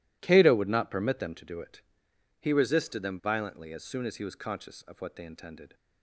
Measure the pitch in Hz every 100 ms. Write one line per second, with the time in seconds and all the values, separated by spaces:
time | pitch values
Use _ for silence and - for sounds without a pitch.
0 | _ _ - 185 165 113 98 113 - 95
1 | 110 131 85 82 76 85 - - _ _
2 | _ _ _ _ 151 143 117 160 - 113
3 | 95 92 104 110 104 - 80 80 - 131
4 | 120 - 101 - 113 101 - - - 87
5 | 90 - 85 80 85 78 73 _ _ _